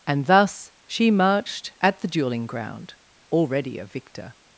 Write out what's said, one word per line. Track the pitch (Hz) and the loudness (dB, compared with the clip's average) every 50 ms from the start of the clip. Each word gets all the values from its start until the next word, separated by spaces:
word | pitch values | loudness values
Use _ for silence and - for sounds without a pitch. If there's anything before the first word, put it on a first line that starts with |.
| _ | _
And | - 143 143 135 | -2 -2 -2 4
thus | 165 185 196 208 - - - - - _ _ _ | 6 6 6 6 4 -2 -12 -20 -20 _ _ _
she | - - - 226 226 | -12 -2 2 2 4
marched | 214 190 185 190 196 202 - - - - - - - _ | 4 4 4 4 2 0 -2 -6 -12 -12 -12 -14 -6 _
at | - 196 196 - | 0 0 0 0
the | - 180 | -8 -4
duelling | - 165 139 127 120 117 117 | -2 -2 -2 0 -2 -4 -6
ground, | 113 - 117 107 107 110 113 - - - _ _ _ _ _ _ _ | -6 -8 -10 -10 -10 -12 -14 -16 -18 -20 _ _ _ _ _ _ _
already | - 165 165 123 131 139 135 131 117 92 | 0 0 0 0 -2 -4 -4 -4 -10 -10
a | 95 | -12
victor. | 101 - 135 _ - _ - 78 - - _ _ _ _ | -10 -12 -12 _ -12 _ -16 -14 -14 -18 _ _ _ _